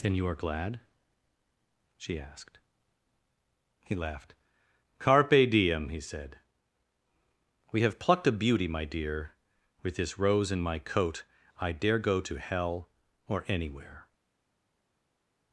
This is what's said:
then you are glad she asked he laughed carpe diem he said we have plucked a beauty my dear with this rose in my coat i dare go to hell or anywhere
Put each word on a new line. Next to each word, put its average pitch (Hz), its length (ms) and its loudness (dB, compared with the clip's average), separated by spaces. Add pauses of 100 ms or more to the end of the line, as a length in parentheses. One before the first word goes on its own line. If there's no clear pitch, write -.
then 98 140 0
you 92 100 0
are 87 100 -2
glad 85 440 -6 (1160)
she 82 240 -8
asked - 380 -16 (1300)
he - 80 -6
laughed 80 400 -8 (640)
carpe 139 320 6
diem 101 600 4
he 78 100 -6
said 73 400 -12 (1300)
we 110 100 2
have 113 180 2
plucked 180 260 2
a 139 60 6
beauty 107 360 2
my 80 180 -2
dear 76 480 -6 (500)
with 90 140 -4
this 87 200 -4
rose 98 340 2
in 92 100 0
my 85 180 -2
coat 87 440 -2 (360)
i 90 120 -2
dare 104 280 0
go 101 220 0
to 73 160 -8
hell 90 520 -4 (380)
or 95 200 -2
anywhere 80 600 -6 (1500)